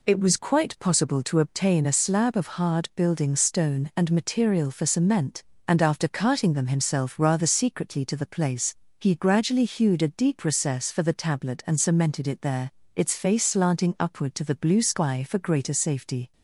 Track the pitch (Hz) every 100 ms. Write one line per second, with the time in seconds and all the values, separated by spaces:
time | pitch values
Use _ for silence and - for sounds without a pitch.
0 | - 196 190 175 - - 214 - 185 165
1 | 147 139 131 165 151 - 190 170 143 -
2 | - 196 240 226 160 - 175 165 - -
3 | 175 160 143 139 - - 156 135 143 -
4 | 170 170 - - 226 185 139 - 151 -
5 | 180 220 135 - - - - 170 160 151
6 | 165 - 220 277 190 143 127 135 - 143
7 | 131 - 156 160 - - 247 - - 143
8 | 131 147 143 - 147 123 - - - _
9 | 202 170 190 202 220 254 233 - 220 170
10 | 156 - 269 - 160 - 147 127 - -
11 | 170 160 160 139 131 123 - 156 - 170
12 | 165 147 139 131 143 131 131 - - -
13 | 170 - 190 226 - 202 180 175 175 -
14 | 170 - 139 - 151 143 156 202 226 -
15 | 151 131 135 196 180 151 135 143 160 135
16 | - 127 123 _